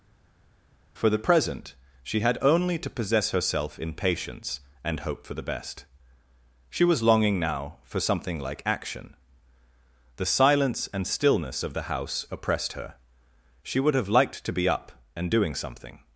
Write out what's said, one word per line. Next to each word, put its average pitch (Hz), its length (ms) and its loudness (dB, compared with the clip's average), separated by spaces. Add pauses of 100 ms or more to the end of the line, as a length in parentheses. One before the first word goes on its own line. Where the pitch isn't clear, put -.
(960)
For 110 140 4
the 107 160 0
present, 87 480 2 (280)
she - 180 -2
had 120 200 2
only 170 380 2
to - 100 -6
possess 107 420 0
herself 76 480 -2
in 80 140 -4
patience - 680 -4 (220)
and 80 180 -2
hope 76 260 -6
for 78 80 -8
the 71 140 -6
best. - 360 -8 (880)
She - 140 2
was 160 180 2
longing 110 360 6
now 73 360 -4 (100)
for 95 160 -4
something 87 380 -2
like 69 260 -8
action. - 500 -6 (1040)
The 92 80 -2
silence 139 680 2
and 95 120 -2
stillness 95 560 0
of 73 120 -4
the 80 180 -4
house 69 380 -4
oppressed - 420 -2
her; 58 220 -10 (680)
she - 160 -4
would 139 140 2
have 117 160 0
liked 127 360 2
to - 80 -2
be 90 140 2
up - 240 0 (240)
and 85 160 -2
doing 92 240 2
something. - 440 -10 (180)